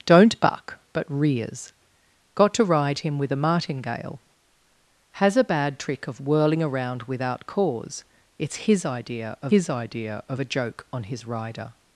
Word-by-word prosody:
Don't 185 +6 +9
buck, - - 0
but - - -2
rears. 140 -5 -1 0.6
Got 205 +1 +5
to 235 - +5
ride 145 -6 +2
him 150 -3 -3
with 140 -1 -2
a - - +2
martingale. 150 -5 -2 0.9
Has 200 +4 +3
a 260 - +8
bad 145 - -1
trick 140 0 -6
of 140 -1 -9
whirling 150 +3 +3
around 125 -4 -3
without 125 0 -4
cause 185 - -2 0.3
It's 155 +7 -6
his 210 -4 +4
idea 115 -3 -6
of 140 - -2
his 200 -4 +5
idea 115 -3 -6
of 135 0 -6
a 140 - -2
joke 125 -2 -4
on 125 -4 -6
his 115 +2 -9
rider. 115 -1 -8
140 Hz, 160 wpm, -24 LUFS, 120-160 Hz, 0.9 s, Don't